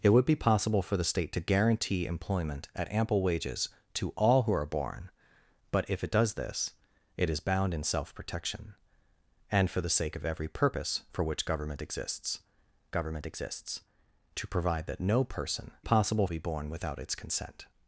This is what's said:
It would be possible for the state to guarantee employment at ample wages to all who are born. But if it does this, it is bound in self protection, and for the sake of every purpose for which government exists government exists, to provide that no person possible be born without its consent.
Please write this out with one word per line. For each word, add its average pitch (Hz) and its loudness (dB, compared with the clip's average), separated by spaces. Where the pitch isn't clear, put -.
It 104 6
would 120 8
be 156 4
possible 107 4
for 95 -2
the 87 0
state - -2
to - 0
guarantee 98 2
employment 80 -2
at 90 -4
ample 107 2
wages 85 0
to 90 -2
all 120 6
who 107 2
are 76 2
born. 71 -4
But 95 2
if 98 0
it 90 -4
does 110 4
this, - -6
it 90 2
is 78 -2
bound 95 0
in 76 -4
self - -4
protection, - -8
and 95 6
for - 0
the 82 -4
sake 80 -2
of 78 -6
every 80 -2
purpose - -2
for - 0
which 78 -2
government 76 -4
exists - -6
government 80 -4
exists, - -8
to - -6
provide 85 0
that 71 -6
no 107 2
person - -6
possible 107 2
be 85 -4
born 76 -4
without 80 -6
its 67 -8
consent. - -8